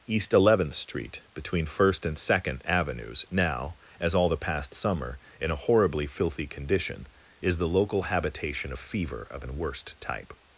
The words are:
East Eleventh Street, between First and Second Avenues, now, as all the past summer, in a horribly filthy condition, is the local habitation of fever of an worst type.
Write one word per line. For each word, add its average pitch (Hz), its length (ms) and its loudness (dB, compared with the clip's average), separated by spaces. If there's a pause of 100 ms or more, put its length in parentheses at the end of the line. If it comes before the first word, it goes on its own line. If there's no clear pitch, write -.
East 110 260 0
Eleventh 98 400 6
Street, - 480 -6 (140)
between 80 320 -2
First 95 400 2
and 78 100 -2
Second 76 480 2
Avenues, 67 640 -2
now, 80 480 -2 (220)
as 92 160 0
all 90 140 6
the 82 80 2
past 76 360 -4
summer, 69 460 0 (200)
in 80 120 -2
a 80 40 0
horribly 80 520 4
filthy 80 400 -2
condition, 71 600 -2 (320)
is 90 180 0
the 85 100 0
local 95 360 2
habitation 76 720 -4
of 64 80 -8
fever 64 500 -4
of 67 140 -10
an 62 140 -8
worst - 440 -6
type. 53 320 -8 (240)